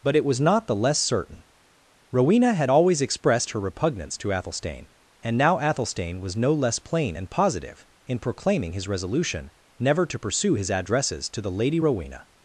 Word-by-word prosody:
But 140 +1 +1
it 150 - +4
was 135 -2 +1
not 210 +9 +4
the - - -1
less 130 +8 +2
certain: - - -1 0.7
Rowena 215 - +5
had 135 -7 +1
always 160 +2 +5
expressed 120 -2 +1
her 115 -4 -4
repugnance 145 - -3
to 100 - -4
Athelstane, 90 -1 -6 0.3
and 115 0 -2
now 150 +7 +4
Athelstane 100 - -3
was 95 +2 -7
no 130 +6 +3
less 120 -8 0
plain 160 -7 -3
and 95 -2 -10
positive - - -2 0.2
in 125 -3 -4
proclaiming 135 - -2
his 100 -1 -6
resolution 95 - -3 0.3
never 150 +8 +2
to 155 - -7
pursue 200 -4 +1
his 100 -2 -3
addresses 100 +9 -1
to 115 - -7
the 100 -2 -6
Lady 130 - 0
Rowena. 100 - -2
125 Hz, 180 wpm, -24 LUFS, 100-155 Hz, 0.7 s, Rowena